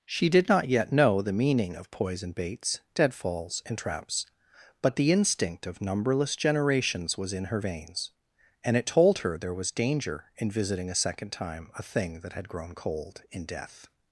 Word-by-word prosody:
She 170 - +1
did 180 +1 +6
not 190 -8 +5
yet 125 0 +2
know 135 -9 +6
the 100 0 -3
meaning 115 -4 +2
of - - -14
poison 90 -1 -5
baits, 85 0 -3
deadfalls 85 -1 0
and - - -6
traps, - - -3 0.6
but 135 - +2
the 150 +2 +5
instinct 185 - +2
of 90 +2 -10
numberless 130 +9 +1
generations 140 - +2
was 95 0 -4
in 95 0 -5
her 110 +2 -2
veins, 90 -2 -5 0.5
and 120 0 +2
it 120 - +1
told 185 +4 +6
her 80 -3 -3
there 90 +1 -6
was 95 0 -3
danger 130 +3 -2
in 110 -2 -2
visiting 100 -3 -3
a 90 - -6
second 105 +3 0
time 80 -4 -8
a - - -8
thing 80 -3 -4
that - - -12
had - - -9
grown 85 -1 -10
cold 75 -3 -7
in - - -9
death. - - -11
100 Hz, 185 wpm, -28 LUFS, 90-135 Hz, 0.6 s, did